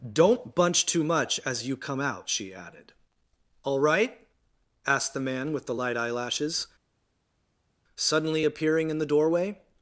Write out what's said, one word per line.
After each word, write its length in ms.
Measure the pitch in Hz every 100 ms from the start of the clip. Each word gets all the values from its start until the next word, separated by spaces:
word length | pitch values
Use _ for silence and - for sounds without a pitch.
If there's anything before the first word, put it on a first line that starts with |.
"Don't 540 | 120 107 180 247 -
bunch 300 | - 175 175
too 180 | - 170
much 360 | 151 165 120 -
as 220 | 139 120 120
you 100 | 131
come 220 | - 135
out," 300 | 139 95 -
she 240 | - 98
added. 400 | 92 85 78 - _ _ _ _ _ _ _
"All 160 | 139 135
right?" 460 | 151 165 254 - _ _ _ _ _ _ -
asked 260 | 139 -
the 60 | 139
man 340 | 131 131 143
with 120 | 147 -
the 80 |
light 240 | 120 123 120
eyelashes, 680 | 117 120 120 - 151 165 - _ _ _ _ _ _ _ _ _ _ _ _ -
suddenly 500 | - 156 156 156
appearing 440 | 156 - 156 160 160
in 100 | 156
the 60 |
doorway. 560 | 147 147 160 170 190 208 _ _